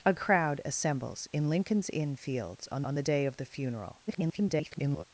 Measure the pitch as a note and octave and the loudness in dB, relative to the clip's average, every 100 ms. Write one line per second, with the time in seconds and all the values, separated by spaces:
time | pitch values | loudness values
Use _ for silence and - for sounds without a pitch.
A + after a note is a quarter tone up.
0 | G3 F3 - F#3 D#3 C#3+ - - D#3 C#3 | 4 2 4 4 4 0 -4 0 2 0
1 | A#2+ F#2+ - D3+ D3 E3 F#3+ G#3+ - - | -2 -8 -4 0 2 2 2 0 2 -2
2 | D3 C3+ - B2+ F2 F#2+ - C3+ C3+ C#3+ | -2 -4 -4 -4 -4 -8 -6 -4 -2 0
3 | C#3 C#3+ C#3 B2 C3+ - C3+ A#2 F#2+ - | 2 2 2 -2 -10 -4 -4 -4 -8 -8
4 | - - E3 - G3+ D#3 D#3 - C#3+ C#3+ | -8 -2 -2 2 2 2 -2 -4 -2 -2
5 | - | -4